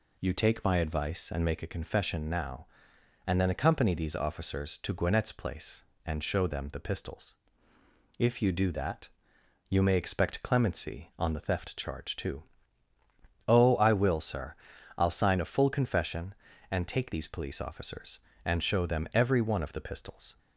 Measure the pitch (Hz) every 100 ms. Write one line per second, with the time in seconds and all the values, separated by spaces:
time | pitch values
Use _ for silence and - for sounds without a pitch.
0 | _ _ 92 87 110 113 98 90 80 78
1 | 73 82 - 85 82 78 82 85 80 107
2 | - 80 78 85 67 65 - _ _ _
3 | _ _ - 92 92 92 156 160 113 80
4 | 78 - 76 - - 71 73 - - 90
5 | 87 107 - - - 82 - - _ _
6 | - 78 - 101 90 71 69 71 - 101
7 | - - - _ _ _ _ _ _ _
8 | _ - 120 - 98 87 95 73 71 -
9 | - _ _ _ _ _ _ 95 98 95
10 | - - 92 - - 123 110 - - -
11 | 80 - 85 78 - 90 - - - 67
12 | - - 95 71 - _ _ _ _ _
13 | _ _ - _ - 120 123 123 110 101
14 | 98 80 - 69 65 - - - - -
15 | 87 - 101 92 80 - 139 143 127 92
16 | 82 85 90 - - - - 92 85 131
17 | 123 82 - - 71 - - - - -
18 | - - _ _ 87 85 - 98 87 80
19 | 78 113 123 127 110 101 73 80 - -
20 | - - - - _